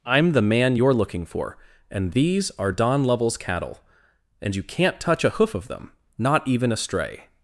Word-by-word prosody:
I'm 140 +8 +4
the 125 -6 +4
man 120 +4 +3
you're 125 +3 +4
looking 100 -7 -2
for, 80 - -8 0.3
and 95 -4 -4
these 185 +8 +1
are 100 +1 -3
Don 120 +8 +1
Lovell's 120 -2 +1
cattle, - - -6 0.6
and 100 -1 -4
you 95 - -4
can't 180 +3 0
touch 165 -1 0
a - - +4
hoof 220 0 +1
of - - -8
them, - - -13 0.2
not 140 +7 +2
even 125 -1 +1
a 110 - -2
stray. - - -4
125 Hz, 195 wpm, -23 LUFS, 105-145 Hz, 0.6 s, I'm